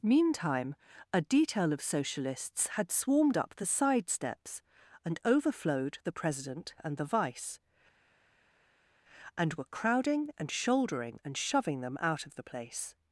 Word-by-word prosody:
Meantime 180 - +3 0.4
a 185 - +5
detail 205 - +3
of 150 -1 -2
Socialists 140 -3 -1
had 210 - -3
swarmed 285 0 +5
up - - -2
the 200 - -6
side 265 +4 +3
steps - - -3 0.4
and 165 -1 -3
overflowed 230 - +2
the 175 - -3
President 145 -2 -5
and 155 -3 -5
the 150 - -3
Vice, 145 - -1 1.8
and 165 -3 +1
were 140 -4 -8
crowding 275 - +1
and 155 -2 -6
shouldering 185 - +1
and 140 -2 -8
shoving 160 - +1
them 125 +2 -6
out 160 -3 0
of 145 - -19
the 125 - -12
place. 120 -2 -7
165 Hz, 135 wpm, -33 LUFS, -, 1.8 s, a